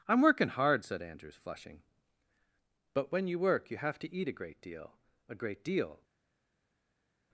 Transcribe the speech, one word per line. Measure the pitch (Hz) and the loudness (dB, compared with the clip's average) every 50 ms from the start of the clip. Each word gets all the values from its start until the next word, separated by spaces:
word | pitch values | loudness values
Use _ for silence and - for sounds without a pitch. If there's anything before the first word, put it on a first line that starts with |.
| _ | _
"I'm | - 220 247 | 4 4 8
working | 285 311 285 - 180 - | 8 8 8 6 2 0
hard," | - 123 135 147 143 120 - | 2 2 4 4 4 2 0
said | - 104 95 | -4 -6 -6
Andrews, | 90 82 80 69 78 76 - | -6 -10 -12 -14 -14 -16 -18
flushing. | - _ 87 80 - - 85 80 80 _ _ _ _ _ _ _ _ _ _ _ _ _ _ _ _ _ _ _ _ _ _ _ | -14 _ -12 -12 -12 -14 -18 -18 -20 _ _ _ _ _ _ _ _ _ _ _ _ _ _ _ _ _ _ _ _ _ _ _
"But | 139 131 - | -2 -2 0
when | 165 185 196 | -2 -2 -2
you | 180 175 170 | -2 -2 0
work | 185 196 160 113 - - | 2 2 2 2 0 -6
you | 117 | -8
have | 98 123 151 139 - | -4 -4 -6 -6 -6
to | - - 175 | -10 -8 -6
eat | 185 190 | -4 -4
a | 139 | -4
great | 92 - 92 82 78 _ | -4 -6 -10 -12 -12 _
deal, | - 87 85 80 82 - _ _ _ _ _ _ _ | -12 -12 -10 -10 -12 -14 _ _ _ _ _ _ _
a | - 120 | -16 -10
great | 95 120 107 101 - _ | -8 -6 -6 -6 -6 _
deal." | 156 190 175 113 78 76 - _ _ _ _ _ _ _ _ _ _ _ _ _ _ _ _ _ _ _ _ _ _ _ _ _ _ | -2 -2 -2 -2 -4 -8 -20 _ _ _ _ _ _ _ _ _ _ _ _ _ _ _ _ _ _ _ _ _ _ _ _ _ _